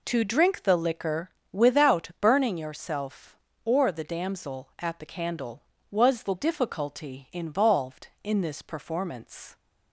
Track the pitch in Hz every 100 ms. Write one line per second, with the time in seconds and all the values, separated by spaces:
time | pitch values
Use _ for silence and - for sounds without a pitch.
0 | - 240 202 233 370 370 - 175 165 165
1 | 165 156 180 _ _ 190 240 254 294 180
2 | - - 208 277 254 170 156 151 - 147
3 | 139 - - _ _ _ 226 262 247 160
4 | 156 170 185 190 147 131 131 - 170 165
5 | 165 - 170 165 123 117 _ _ _ 208
6 | 247 240 - 180 202 330 240 - 147 -
7 | 147 131 135 180 165 151 220 165 131 -
8 | - _ 202 208 170 143 - 151 - 160
9 | 190 123 - - - - _ _ _